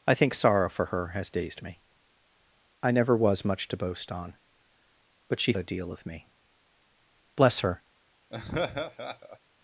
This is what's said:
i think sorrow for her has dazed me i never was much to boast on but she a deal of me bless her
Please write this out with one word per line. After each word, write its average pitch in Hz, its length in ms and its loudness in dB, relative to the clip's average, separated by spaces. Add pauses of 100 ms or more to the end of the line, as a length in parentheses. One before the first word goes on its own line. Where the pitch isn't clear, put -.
i 131 80 4
think 139 180 2
sorrow 101 360 4
for 90 180 -2
her 90 200 -4
has 90 220 -6
dazed - 340 -6
me 87 180 -14 (1000)
i 123 100 2
never 120 240 4
was 104 280 4
much 98 240 -2
to - 100 -6
boast - 340 -8
on 90 260 -12 (920)
but - 140 -2
she 123 140 2
a 92 60 -4
deal 90 300 -8
of - 120 -14
me 82 260 -14 (1040)
bless - 240 6
her 90 240 -2 (1800)